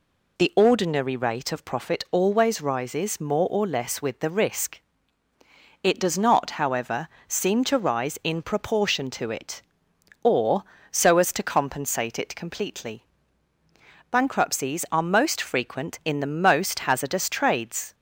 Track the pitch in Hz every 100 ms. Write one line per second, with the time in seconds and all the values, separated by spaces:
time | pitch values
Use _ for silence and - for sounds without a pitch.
0 | _ _ _ - 180 - 220 247 175 147
1 | 131 127 123 117 - 156 - 127 - 175
2 | - 180 190 208 226 220 147 131 123 143
3 | 208 - 147 147 185 202 208 127 123 -
4 | 143 120 160 185 165 - - - _ _
5 | _ _ _ _ _ _ - _ 190 -
6 | 185 180 226 226 - - 143 127 120 117
7 | 160 _ _ - 185 220 254 277 170 117
8 | 135 - 165 165 - 208 - 220 202 -
9 | 135 - 113 110 - - _ _ _ _
10 | _ _ 240 160 110 185 - - - -
11 | 180 170 180 - - 160 139 147 139 -
12 | 117 - - - 170 - 190 - 117 110
13 | _ _ _ _ _ _ _ _ - -
14 | _ 247 262 - - - 135 165 - 160
15 | 165 202 302 - - 131 120 - 160 -
16 | - 147 139 156 190 147 190 - - 131
17 | 139 185 - - 277 143 113 - - _